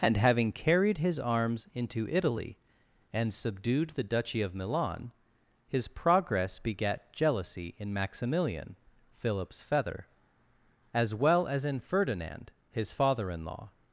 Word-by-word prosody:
and 110 -1 +5
having 120 0 +5
carried 180 - +4
his 170 +1 +1
arms 115 -1 0
into 120 -2 -3
Italy, 155 -10 0 0.6
and 110 0 0
subdued 120 +9 0
the - - -3
duchy 115 +1 -1
of 95 -3 -3
Milan, 120 - -3 0.6
his 125 -6 -1
progress 110 - +2
begat 100 -2 -3
jealousy 95 - -1
in 105 -1 -6
Maximilian, 120 - -2 0.4
Philip's 100 -6 -3
feather, - - -1 0.9
as 115 -2 +3
well 160 +10 +5
as 140 +1 -1
in 140 -3 -1
Ferdinand, 115 - -2 0.2
his 110 -2 -2
father 135 -8 +2
in 85 -2 -7
law. - - -11
115 Hz, 130 wpm, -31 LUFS, 100-145 Hz, 0.9 s, and